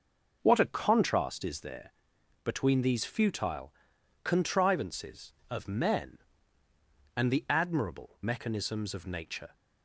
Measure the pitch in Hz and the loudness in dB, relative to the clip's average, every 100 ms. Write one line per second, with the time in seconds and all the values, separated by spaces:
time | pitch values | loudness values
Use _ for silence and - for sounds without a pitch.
0 | _ _ _ _ - 233 165 - - 240 | _ _ _ _ 4 6 4 0 4 4
1 | - 98 67 - 90 78 76 64 - _ | 4 2 0 -6 -6 -6 -10 -12 -16 _
2 | _ _ _ _ - - 135 135 127 120 | _ _ _ _ -6 0 2 4 2 0
3 | - - 214 - 95 73 67 _ _ _ | -2 0 0 2 -4 -4 -10 _ _ _
4 | _ _ - 175 170 190 185 175 98 - | _ _ 0 0 2 2 2 2 -2 -8
5 | - - - _ _ 117 - 104 180 190 | -12 -16 -20 _ _ -8 -4 -2 0 0
6 | 65 - _ _ _ _ _ _ _ _ | -4 -16 _ _ _ _ _ _ _ _
7 | _ - 123 131 - 151 175 165 95 71 | _ -2 0 0 2 0 2 0 -2 -6
8 | - _ 104 120 120 107 - 107 104 95 | -14 _ -4 -4 -2 -4 -2 -4 -4 -6
9 | 87 87 82 - 85 _ _ _ | -8 -8 -8 -12 -12 _ _ _